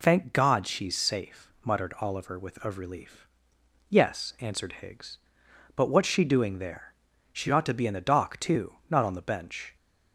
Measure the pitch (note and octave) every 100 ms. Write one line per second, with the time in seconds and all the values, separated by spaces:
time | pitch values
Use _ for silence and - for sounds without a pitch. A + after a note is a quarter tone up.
0 | - F3+ B2+ - C#3 A#2 F#2 - G2 -
1 | - G#2 F2 - - _ A#2+ G2+ F#2 -
2 | G#2 F#2+ - F2+ F#2+ - A2 F#2+ F2+ F2+
3 | B1+ - _ _ _ _ _ _ _ G3+
4 | B2+ - - - A2 G2 F#2 - F#2+ G2
5 | - - _ _ _ - - - B2+ D#3
6 | F#3 - D3+ C3 G#2+ F#2+ F2+ E2+ - _
7 | _ _ _ - - D#3 D#3 A#2+ A#2 F#2+
8 | F#2 C#3+ - - - D3 F#2 - _ D#3
9 | G#2+ F2+ - G2 E2+ - - _ _ _
10 | _